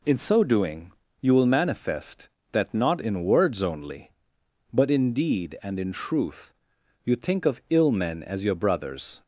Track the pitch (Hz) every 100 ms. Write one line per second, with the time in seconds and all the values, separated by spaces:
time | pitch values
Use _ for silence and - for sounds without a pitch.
0 | 151 131 - 220 165 110 87 78 87 _
1 | _ _ 131 131 123 131 175 113 - 76
2 | - - - _ _ - 95 110 127 175
3 | 110 95 87 131 180 104 92 76 73 71
4 | - _ _ _ _ _ _ 117 135 143
5 | 127 120 165 107 85 - 101 95 95 92
6 | - 160 87 - - _ _ _ _ _
7 | - 123 - 190 160 127 _ 160 156 104
8 | 87 82 - 98 101 87 101 87 71 67
9 | - -